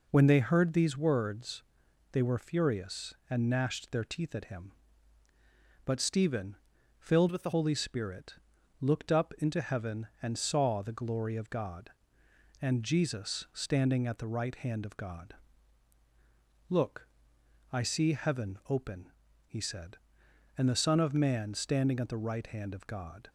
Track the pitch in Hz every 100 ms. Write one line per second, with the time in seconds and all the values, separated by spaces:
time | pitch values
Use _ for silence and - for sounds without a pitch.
0 | _ 147 139 143 113 170 175 170 165 131
1 | 160 131 104 104 - - _ _ _ _
2 | _ 139 123 120 - 170 160 104 92 -
3 | - - _ 123 120 127 127 - - 120
4 | 107 - 165 107 - 87 95 - _ _
5 | _ _ _ _ _ _ _ - - 131
6 | - 196 185 120 95 101 _ _ _ _
7 | - 165 180 180 170 165 156 147 - 123
8 | 104 92 - - _ _ _ _ 131 156
9 | - 160 165 - 151 170 131 131 113 107
10 | 110 _ 117 117 - 151 135 104 110 113
11 | 117 113 110 110 110 117 101 85 107 _
12 | _ _ _ _ _ - 135 123 110 165
13 | 165 104 101 - - - - 139 131 127
14 | 120 113 113 117 120 - 127 110 104 -
15 | 98 85 90 - - _ _ _ _ _
16 | _ _ _ _ _ _ _ 175 127 -
17 | - _ _ _ _ _ _ 127 113 -
18 | 160 147 156 127 104 95 - 135 - 90
19 | 87 _ _ _ _ 113 - 101 85 -
20 | _ _ _ _ _ - 131 120 - 160
21 | 156 147 143 120 107 101 - 139 135 127
22 | 120 113 113 113 - 110 101 95 - 107
23 | 85 90 -